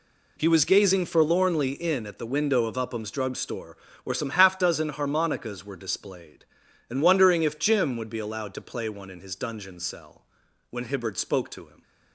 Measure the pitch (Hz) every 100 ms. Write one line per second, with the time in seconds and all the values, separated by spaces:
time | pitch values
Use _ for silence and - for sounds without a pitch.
0 | _ _ _ _ 160 165 139 190 202 190
1 | 170 165 156 175 185 160 135 139 170 135
2 | 104 98 117 143 147 127 113 110 127 117
3 | 107 - 131 127 - 104 82 - - -
4 | - 123 143 180 185 - 180 147 156 139
5 | 143 151 165 135 110 98 98 92 95 -
6 | 101 90 82 76 _ _ _ _ _ 127
7 | 160 190 185 170 156 - - 220 151 117
8 | 113 110 107 110 107 95 - 123 113 101
9 | 95 90 95 - 117 110 95 90 - 90
10 | 76 - _ _ _ _ _ 120 120 131
11 | 113 95 - 139 120 - 80 82 _ _
12 | _